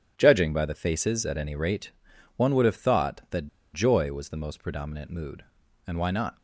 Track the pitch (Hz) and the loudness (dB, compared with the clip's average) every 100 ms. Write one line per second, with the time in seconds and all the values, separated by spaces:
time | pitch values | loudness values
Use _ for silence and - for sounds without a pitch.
0 | _ - 147 110 80 76 76 73 87 80 | _ 4 6 6 4 0 -2 -2 -2 -2
1 | - 113 76 73 76 73 82 104 - _ | -2 -2 -4 -4 -6 -4 -2 -2 -6 _
2 | - - _ - 127 131 117 - - 110 | -20 -20 _ -2 2 4 2 2 0 2
3 | 69 - - 90 73 _ _ - 120 110 | 0 -6 -8 -8 -8 _ _ 0 2 2
4 | 73 71 71 78 76 - - 73 73 76 | 0 -6 -8 -8 -8 -8 -8 -8 -8 -10
5 | 71 85 73 - - _ _ _ - 85 | -10 -10 -10 -12 -20 _ _ _ -8 -2
6 | 90 98 107 - | -2 -2 -4 -6